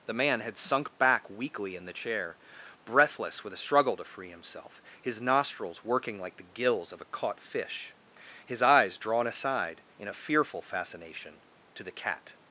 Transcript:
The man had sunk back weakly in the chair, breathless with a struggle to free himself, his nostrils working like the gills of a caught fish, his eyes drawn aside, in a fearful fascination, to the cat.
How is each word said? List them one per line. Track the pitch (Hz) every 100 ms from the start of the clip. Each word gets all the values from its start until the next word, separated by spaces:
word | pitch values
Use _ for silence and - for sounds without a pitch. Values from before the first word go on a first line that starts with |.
The | -
man | 113 143 120
had | 113 -
sunk | - 139 147 -
back | 131 120 -
weakly | 101 143 - 98
in | 90
the | 90
chair, | - 120 110 85 80 - - - -
breathless | - 123 147 - 90 -
with | 107
a | 92
struggle | - 143 131 90
to |
free | 85 - 92
himself, | 85 - 85 - - - -
his | 123 110
nostrils | 127 135 120 - 95 82
working | 107 123 123 101
like | 92 -
the |
gills | 90 - 123 110 85
of | 90
a |
caught | - - 113 -
fish, | - 131 92 - - - - - - -
his | - 120
eyes | 123 139 101 -
drawn | 110 117 117
aside, | - 135 127 82 80 - -
in | 101
a |
fearful | 90 - 151 139 92
fascination, | - 92 92 87 82 78 80 78 - _ _
to | -
the | 92
cat. | - - 82 - - _